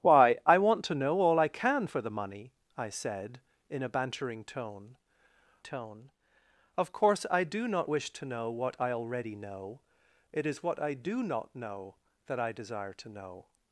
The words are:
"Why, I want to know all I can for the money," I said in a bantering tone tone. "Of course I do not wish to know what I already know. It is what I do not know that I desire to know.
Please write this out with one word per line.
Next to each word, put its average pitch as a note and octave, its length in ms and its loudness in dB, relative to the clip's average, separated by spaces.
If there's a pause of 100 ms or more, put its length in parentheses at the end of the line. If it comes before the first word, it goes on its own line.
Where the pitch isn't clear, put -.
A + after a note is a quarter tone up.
"Why, C3 360 10 (100)
I E3+ 100 10
want G#3 280 4
to F3+ 100 -2
know D3 260 2
all E3 180 6
I D#3 80 4
can B3+ 380 0
for C#3 160 -4
the A2 80 -6
money," G#2 440 -8 (220)
I A#2 140 -6
said G#2+ 500 -8 (300)
in C3+ 140 -6
a B2+ 60 -6
bantering B2 540 -4
tone A2 540 -12 (640)
tone. A#2 500 -12 (680)
"Of F3+ 140 -2
course G#3 380 4
I F3+ 120 4
do G#3 240 -4
not F#3 220 0
wish D3 240 -2
to - 160 -12
know A#2 240 -4
what B2 280 -4
I B2 140 0
already A#2 420 -4
know. G2+ 460 -10 (520)
It D3+ 140 -2
is D3 160 -4
what F3 180 -2
I D3 140 -2
do F3+ 280 -4
not C#3+ 340 -4
know G2 400 -10 (300)
that C3 120 -4
I A#2 140 -2
desire G#2 400 -8
to - 160 -16
know. F#2+ 380 -14 (260)